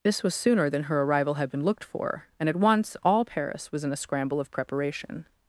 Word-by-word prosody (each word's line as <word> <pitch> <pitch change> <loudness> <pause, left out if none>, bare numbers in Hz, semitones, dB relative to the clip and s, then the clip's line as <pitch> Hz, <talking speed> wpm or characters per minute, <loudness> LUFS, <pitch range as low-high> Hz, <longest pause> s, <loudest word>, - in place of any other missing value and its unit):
This 210 0 +2
was 190 -3 +1
sooner 225 -4 +4
than 145 +1 -1
her 145 -2 +1
arrival 145 0 +2
had 140 -3 -3
been 140 +1 -3
looked 205 +5 0
for, - - -6
and 155 - 0
at 155 - +1
once 215 +3 +4
all 210 +6 +5
Paris 150 -7 -6
was 150 0 -5
in 140 - -1
a 140 - -4
scramble 140 +1 -2
of 140 - -5
preparation. 140 +2 -5
145 Hz, 230 wpm, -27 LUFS, 140-195 Hz, -, all